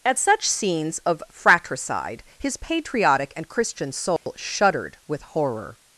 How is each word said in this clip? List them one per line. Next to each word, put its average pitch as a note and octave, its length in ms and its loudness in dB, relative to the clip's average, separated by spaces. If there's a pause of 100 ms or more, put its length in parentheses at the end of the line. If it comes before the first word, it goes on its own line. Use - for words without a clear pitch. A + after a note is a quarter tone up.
At B3+ 160 2
such - 320 2
scenes E3 500 -2
of E3 300 0
fratricide A#2 920 0 (160)
his C4+ 160 -4
patriotic F3+ 800 0
and D#3 140 -10
Christian F3 420 -4
soul - 460 -2
shuddered D3 600 0 (100)
with D3 160 -6
horror. A#2 560 -4 (180)